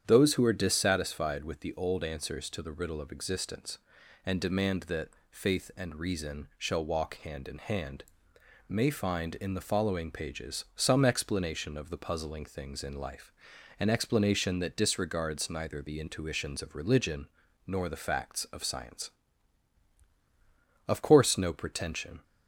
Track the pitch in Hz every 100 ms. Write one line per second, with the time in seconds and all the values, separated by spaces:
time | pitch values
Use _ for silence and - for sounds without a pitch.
0 | - 117 147 139 120 95 95 - 101 95
1 | 85 - 78 73 76 76 85 - 90 92
2 | 82 80 - 78 - - 80 73 85 78
3 | 73 73 - 92 - - - - _ -
4 | - - - 92 90 95 98 95 - 82
5 | 73 - _ - 101 92 - - 90 76
6 | 87 85 76 71 76 _ - 87 78 80
7 | 78 - 85 71 67 71 - 104 69 69
8 | - _ _ _ - - - 98 139 143
9 | 113 85 82 - 98 92 - 104 107 90
10 | 80 - 73 71 - - - - - 131
11 | 131 - - 101 85 78 - 73 78 82
12 | - 85 78 78 73 - 69 67 71 69
13 | 67 - - _ - - - - 104 113
14 | - 117 101 101 - 90 87 - 107 -
15 | 87 85 80 76 - 80 80 73 73 76
16 | 78 - 78 - 73 69 - - 85 131
17 | 90 73 71 _ _ _ - 95 90 73
18 | - 69 - - - - - 65 60 -
19 | - _ _ _ _ _ _ _ _ _
20 | _ _ _ _ _ _ _ _ - 104
21 | - 151 - - 90 80 82 - 85 80
22 | - 82 _ _